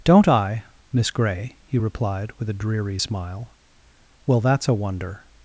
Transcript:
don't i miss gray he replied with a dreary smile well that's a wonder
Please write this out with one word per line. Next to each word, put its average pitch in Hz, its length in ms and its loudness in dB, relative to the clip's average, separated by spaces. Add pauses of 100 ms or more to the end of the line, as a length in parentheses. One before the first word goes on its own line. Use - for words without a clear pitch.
don't 190 240 8
i 110 360 0 (280)
miss 123 200 0
gray 107 520 -4
he - 140 -4
replied 107 640 -4
with 110 80 -6
a 107 60 -4
dreary 101 460 -4
smile 95 580 -8 (720)
well 123 160 2
that's 131 260 0
a 131 60 2
wonder 95 520 -6 (180)